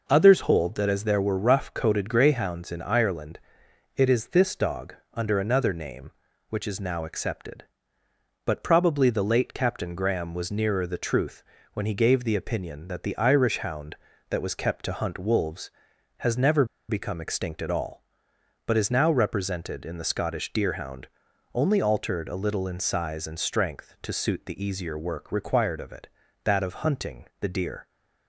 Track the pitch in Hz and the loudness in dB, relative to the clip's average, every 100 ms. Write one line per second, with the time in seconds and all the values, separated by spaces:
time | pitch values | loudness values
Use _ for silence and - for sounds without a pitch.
0 | - 151 196 190 - 98 90 107 101 101 | 4 8 10 10 6 2 2 0 0 0
1 | 107 104 98 95 110 135 - - 117 104 | 2 2 2 2 4 2 2 -2 2 2
2 | 101 117 139 120 95 85 87 85 - 117 | 2 4 4 2 -4 -6 -8 -8 -2 0
3 | 110 82 76 - _ _ _ _ _ - | 2 -2 -8 -14 _ _ _ _ _ 0
4 | 131 120 - 175 190 - 90 67 65 - | 4 2 4 2 2 0 -2 -2 -10 -18
5 | _ - 107 101 101 131 120 85 76 62 | _ -6 0 0 2 0 0 -2 -8 -10
6 | 69 _ _ _ _ 110 110 95 95 85 | -16 _ _ _ _ -6 -4 -4 -4 -4
7 | 80 - 98 78 - - - _ _ _ | -4 -6 -6 -6 -12 -14 -20 _ _ _
8 | _ _ _ _ - 107 - 170 175 143 | _ _ _ _ -2 -2 4 4 4 4
9 | 127 107 101 117 - - 127 - 87 87 | 2 2 2 0 0 -2 -2 -2 -8 -2
10 | 95 92 85 85 87 104 110 98 87 90 | -2 -2 -4 -6 -4 -2 0 0 -2 -4
11 | - 117 78 - _ _ _ - 104 104 | 0 0 0 -8 _ _ _ -4 -2 2
12 | 117 127 120 104 - 107 90 73 90 90 | 4 4 2 -2 0 -4 -4 -8 -8 -6
13 | - - 117 143 123 - 92 76 76 - | -4 0 2 4 2 0 -6 -8 -10 -16
14 | _ _ _ 98 92 - 104 - - 92 | _ _ _ -2 -2 -2 -2 -2 -6 -4
15 | 95 87 95 117 80 82 - _ _ _ | -4 -4 0 2 0 -6 -14 _ _ _
16 | _ _ 123 117 135 156 123 _ - 104 | _ _ -4 2 2 4 2 _ -6 -4
17 | - 85 80 - 87 78 82 85 64 - | -4 -6 -6 -4 -6 -4 -4 -2 -4 -12
18 | _ _ _ _ _ _ - 110 104 127 | _ _ _ _ _ _ 0 0 2 2
19 | 160 139 107 104 92 87 - 71 69 85 | 4 4 2 0 -2 -6 -6 -8 -8 -6
20 | 80 - 85 78 - - 98 82 67 65 | -4 -2 -2 -4 -4 0 0 -2 -8 -10
21 | - _ _ _ _ 117 160 208 107 107 | -14 _ _ _ _ -2 2 2 2 0
22 | - 90 80 92 101 98 92 87 - 90 | 0 -4 -4 -2 -2 0 -2 -4 -2 -2
23 | 82 78 80 80 - 113 90 71 - _ | -4 -6 -8 -6 -2 0 -2 -4 -18 _
24 | - - - 92 - - 98 95 85 78 | -8 -4 -2 -2 -6 -4 -4 -2 -4 -4
25 | 85 78 - 104 - 123 107 80 67 - | -4 -6 -4 -6 0 0 0 -4 -8 -12
26 | - _ _ _ - 101 95 - 156 139 | -18 _ _ _ 0 0 0 -2 -2 -2
27 | 87 60 - _ 98 92 85 58 - _ | -6 -10 -20 _ -4 -2 -4 -6 -14 _
28 | _ _ | _ _